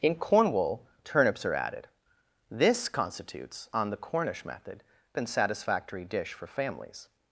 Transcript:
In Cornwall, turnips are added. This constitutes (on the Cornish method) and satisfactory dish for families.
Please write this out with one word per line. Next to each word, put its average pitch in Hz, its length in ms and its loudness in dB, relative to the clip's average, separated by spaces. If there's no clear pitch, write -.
In 160 140 4
Cornwall, 131 720 2
turnips 127 420 4
are 87 80 0
added. 62 340 -6
This 180 400 2
constitutes - 840 -6
(on 107 160 0
the 101 80 -4
Cornish - 480 -4
method) - 360 -12
and 120 140 -2
satisfactory 101 760 0
dish 92 280 -4
for - 140 -12
families. 95 640 -6